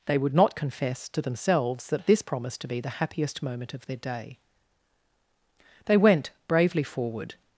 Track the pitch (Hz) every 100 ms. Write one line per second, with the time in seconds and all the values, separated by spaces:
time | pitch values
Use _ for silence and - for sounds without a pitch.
0 | - 143 135 147 202 - 143 - 131 127
1 | - - 139 120 - 170 123 127 - 147
2 | - 208 - 131 123 - 123 123 127 -
3 | 160 - 147 - 139 123 120 127 - 127
4 | 131 120 113 - _ _ _ _ _ _
5 | _ _ _ _ _ _ _ _ - 208
6 | 214 165 - _ - 165 175 175 139 -
7 | 120 110 170 - _